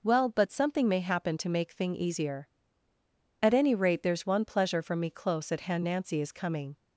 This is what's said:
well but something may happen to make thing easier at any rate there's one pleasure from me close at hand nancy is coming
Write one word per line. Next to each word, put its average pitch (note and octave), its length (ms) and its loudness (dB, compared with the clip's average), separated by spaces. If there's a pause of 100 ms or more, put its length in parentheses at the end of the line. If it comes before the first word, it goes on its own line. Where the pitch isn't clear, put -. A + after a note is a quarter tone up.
well B3 260 4
but G#3 220 2
something C#4 360 2
may F#3 120 4
happen F3 380 -2
to F3+ 120 -6
make E3+ 220 -2
thing F3+ 240 -4
easier D3 540 -4 (920)
at G#3+ 120 4
any C4+ 200 4
rate F#3 300 2
there's F3 220 0
one G3+ 200 0
pleasure F#3 360 0
from E3+ 200 -4
me E3 100 -2
close E3 420 -4
at D#3 100 -4
hand F3 240 -2
nancy F3 360 -2
is D3 120 -6
coming D3 460 -6 (180)